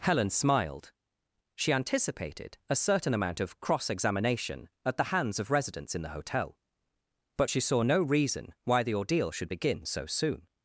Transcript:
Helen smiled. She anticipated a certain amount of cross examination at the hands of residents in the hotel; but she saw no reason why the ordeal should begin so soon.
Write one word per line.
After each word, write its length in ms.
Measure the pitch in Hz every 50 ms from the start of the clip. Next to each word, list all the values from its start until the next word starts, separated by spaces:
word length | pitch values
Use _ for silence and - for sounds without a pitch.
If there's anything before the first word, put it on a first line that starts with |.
Helen 300 | - 185 175 135 104 98
smiled. 600 | - - - 139 139 127 92 76 67 71 - - _ _ _ _ _ _ _ _ _ _ _ _ _
She 160 | - - -
anticipated 840 | 143 131 131 - - 269 - - - - 92 73 - - - - - _ _ _
a 60 | 143
certain 380 | - - - 196 185 - 147 123
amount 260 | 107 98 87 85 -
of 220 | 98 90 - _
cross 260 | - - 170 135 -
examination 800 | - 107 95 - 110 98 98 104 123 123 113 - - - 64 - - _ _ _
at 140 | 131 123
the 80 | - -
hands 340 | - 190 185 147 110 101 -
of 120 | 104 110
residents 420 | 143 143 135 - - 80 73 - -
in 80 | 85
the 80 | 80 76
hotel; 480 | 76 76 - - - 131 95 - - _ _ _ _ _ _ _ _ _ _ _ _ _ _ _ _
but 140 | - 139 -
she 100 | - 135
saw 240 | - - 143 120
no 200 | 117 120 151 190
reason 520 | 175 131 143 151 147 127 - 76 64 - - _ _
why 200 | 123 123 123 117
the 100 | 117 107
ordeal 380 | 101 104 - 165 170 107 82
should 180 | - - 92
begin 380 | - 92 85 - 143 101 78 -
so 200 | - - - 69
soon. 420 | 76 - - 156 156 104 73 82 _ _ _